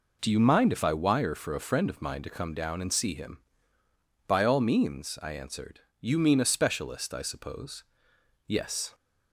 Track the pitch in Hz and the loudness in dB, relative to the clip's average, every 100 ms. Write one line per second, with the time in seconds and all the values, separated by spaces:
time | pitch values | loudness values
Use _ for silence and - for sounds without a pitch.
0 | _ _ 110 107 117 180 247 - 80 78 | _ _ 0 4 6 6 4 2 0 2
1 | 90 120 87 73 - 73 - 131 202 - | 2 2 0 -4 -6 -6 0 0 0 -4
2 | - 69 71 - 85 78 80 85 92 - | -6 -6 -8 -6 -6 -4 -6 -4 -2 -2
3 | 104 73 76 - _ _ _ _ _ _ | -2 -6 -10 -14 _ _ _ _ _ _
4 | _ _ - 95 107 139 113 208 104 67 | _ _ 0 4 4 4 4 2 0 -2
5 | - - 78 73 65 - - - _ _ | -10 -10 -8 -8 -10 -12 -12 -16 _ _
6 | 107 160 156 135 123 - 143 - 67 - | -2 2 6 6 4 2 0 0 -6 -8
7 | - 67 - - - - 69 - _ _ | -8 -6 -8 -8 -10 -10 -12 -14 _ _
8 | _ _ _ _ - 104 - - - - | _ _ _ _ -4 -2 -2 -6 -8 -12
9 | _ _ _ | _ _ _